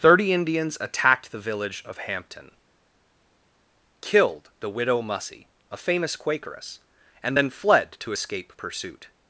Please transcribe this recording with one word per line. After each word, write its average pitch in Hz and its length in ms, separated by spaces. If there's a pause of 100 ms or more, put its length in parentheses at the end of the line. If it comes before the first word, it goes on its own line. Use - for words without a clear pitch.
Thirty 185 320
Indians 160 480
attacked - 500
the 117 60
village 104 480
of - 240
Hampton, 90 440 (1500)
killed 110 580
the 107 100
Widow 120 340
Mussey, - 480 (200)
a - 80
famous 175 380
Quakeress, - 640 (420)
and 131 160
then 139 140
fled 170 500
to 110 140
escape 95 460
pursuit. - 500 (220)